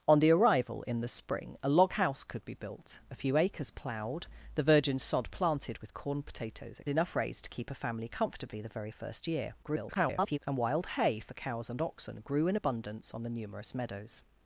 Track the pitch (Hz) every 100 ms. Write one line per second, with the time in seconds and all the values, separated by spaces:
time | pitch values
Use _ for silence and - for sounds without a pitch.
0 | - 151 156 170 220 147 120 110 - 117
1 | 120 - - - - - 139 151 185 -
2 | 170 139 - 113 - 107 101 - - -
3 | - 123 135 143 180 - 131 - 139 110
4 | 110 156 - - - - 143 151 143 135
5 | - 143 113 - 175 147 - 113 107 -
6 | 143 143 143 - 113 - 107 - - 143
7 | 175 135 113 110 - - 117 131 127 113
8 | 117 - 208 - 120 110 107 113 107 -
9 | 107 110 - 160 110 - - 147 104 196
10 | 151 - 165 143 - 135 117 151 185 -
11 | 196 110 - - 139 117 117 123 165 -
12 | - 107 113 143 170 202 143 117 107 110
13 | - 117 117 117 104 101 104 131 120 101
14 | 107 - - _